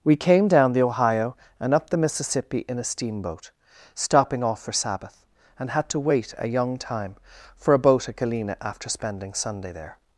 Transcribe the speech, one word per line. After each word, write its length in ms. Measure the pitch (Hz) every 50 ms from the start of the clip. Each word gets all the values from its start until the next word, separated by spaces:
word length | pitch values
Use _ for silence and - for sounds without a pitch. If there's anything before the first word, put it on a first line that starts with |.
| _
We 120 | 151 151
came 320 | 147 - 175 180 185 208
down 260 | 202 180 147 135 127 123
the 80 | 127
Ohio 540 | 127 123 113 127 123 113 113 110 113 123 127 _ - _ _ _
and 140 | - 127 139
up 160 | 156 - _
the 80 | -
Mississippi 680 | 170 160 151 - - 151 - - 135 - _ - 123 -
in 120 | - 123 120
a 40 | 117
steamboat, 680 | - - - 127 113 107 104 90 90 80 - - - _ _ _ _ _ - - - _
stopping 500 | - - - - 143 139 - 139 123 123
off 180 | 113 110 -
for 100 | - -
Sabbath 500 | 104 - - 113 98 95 - - _ _ _ _ _ _ _ _ _ -
and 120 | 131 123
had 180 | - 156 151 -
to 100 | - 151
wait 340 | 139 147 143 127 104 - - -
a 80 | -
young 300 | 117 117 127 123 123 127
time 380 | 131 - - 123 110 101 92 98 _ _ - - - - - _
for 160 | _ - - 143
a 60 | 131
boat 300 | 127 139 131 123 - -
at 60 | 113
Galena 420 | - 127 117 117 113 107 101 98 _
after 280 | 110 107 - - - 113
spending 440 | - - - 110 101 95 98 98 101
Sunday 380 | - - 117 104 98 95 92
there. 300 | 85 85 78 85 - _ _ _ _